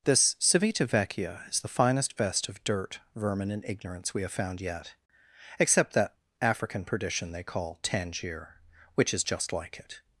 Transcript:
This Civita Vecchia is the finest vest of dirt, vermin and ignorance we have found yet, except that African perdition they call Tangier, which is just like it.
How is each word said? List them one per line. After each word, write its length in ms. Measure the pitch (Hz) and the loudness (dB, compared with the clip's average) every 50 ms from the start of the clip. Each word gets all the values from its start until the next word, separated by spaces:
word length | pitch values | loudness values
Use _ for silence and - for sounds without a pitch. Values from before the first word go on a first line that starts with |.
| _ | _
This 320 | - 135 - - - - _ | 6 6 6 6 4 4 _
Civita 480 | - - - 175 202 220 220 - 131 | 2 4 6 6 4 4 2 0 0
Vecchia 600 | 120 - 110 98 - - - 95 85 87 - - | 4 4 4 4 2 -2 -6 -4 -6 -6 -12 -10
is 120 | - - - | -4 -4 -4
the 80 | - | -4
finest 500 | 104 - - 127 123 131 135 135 - - | -2 2 4 4 4 4 2 0 -2 -2
vest 320 | - 110 95 - - - - | -2 -2 0 0 -2 -4 -4
of 140 | 101 - _ | -10 -8 _
dirt, 380 | - 104 98 95 - - - _ _ _ | -2 -2 -2 -2 -6 -10 -16 _ _ _
vermin 360 | 110 104 104 98 98 98 101 | -4 -2 -2 0 0 -2 -2
and 120 | 104 104 - | -4 -4 -4
ignorance 500 | - 104 95 - 92 90 87 - - - | -6 -8 -8 -8 -10 -10 -6 -8 -4 -4
we 80 | 107 95 | -4 -4
have 80 | 90 | -2
found 280 | - - 101 92 92 90 | -4 -4 -4 -4 -4 -6
yet, 360 | 92 90 85 82 76 - - _ _ _ _ _ _ _ _ - - - - - | -6 -6 -6 -8 -12 -16 -20 _ _ _ _ _ _ _ _ -20 -20 -20 0 0
except 340 | 175 - - 196 151 - - | 4 4 6 4 4 4 4
that 220 | 120 101 - _ _ _ _ _ _ | 2 2 2 _ _ _ _ _ _
African 440 | 127 113 110 - - - - 107 87 | 2 2 2 2 -2 -6 -4 -8 -4
perdition 460 | - - 101 98 87 - - 90 85 | -4 -4 -4 -2 -4 -4 -4 -6 -6
they 120 | 85 87 90 | -8 -8 -10
call 340 | - - 101 87 82 82 _ - | -6 -4 -4 -4 -4 -8 _ -4
Tangier, 760 | - - 101 90 87 85 - - 90 82 80 80 - - _ _ - - - - _ _ | -2 -2 -2 -2 -4 -8 -8 -8 -8 -8 -10 -12 -16 -20 _ _ -20 -20 -20 -20 _ _
which 180 | - 127 - - | 0 0 0 0
is 100 | - - | -2 -2
just 300 | - - - - - - | -2 -2 -4 -4 -4 -4
like 240 | 85 82 - - | -6 -6 -8 -14
it. 240 | - - - - - _ _ _ _ | -18 -16 -18 -20 -20 _ _ _ _